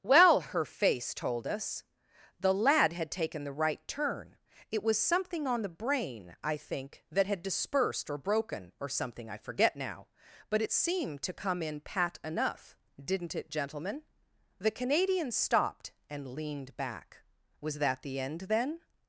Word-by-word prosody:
Well, 300 - +10
her - - -1
face 125 - +1
told 120 -1 -3
us. 215 - -2 0.6
The 190 +1 +4
lad 255 - +6
had 165 -2 -4
taken 160 -4 -2
the 140 -1 -6
right 155 +1 -1
turn. 290 0 -3 0.3
It 215 - 0
was 220 -1 +3
something 345 - +2
on 245 -3 +1
the 200 - -3
brain, 165 - -3
I 155 0 0
think, 140 -2 -8
that 195 0 +3
had 200 -4 -2
dispersed 245 - +1
or 145 - -2
broken, 205 - -1
or 140 - -5
something 120 -4 -3
I 105 - -7
forget 110 - +2
now - - -7 0.4
but 215 +1 +2
it 220 - -1
seemed 330 - +2
to 185 - -2
come 180 -3 -2
in 150 -2 -4
pat 175 0 -1
enough, 155 +1 -3 0.3
didn't 175 -1 -2
it, - - -5
gentlemen?" 155 - -4 0.5
The 220 - +2
Canadian 300 - +1
stopped - - +2 0.2
and 140 -3 -8
leaned 145 -3 -7
back. 130 -5 -7 0.4
Was 150 0 -3
that 135 -3 +1
the 135 -1 -5
end, 140 +5 -4
then 240 - 0
175 Hz, 165 wpm, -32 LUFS, 145-225 Hz, 0.6 s, Well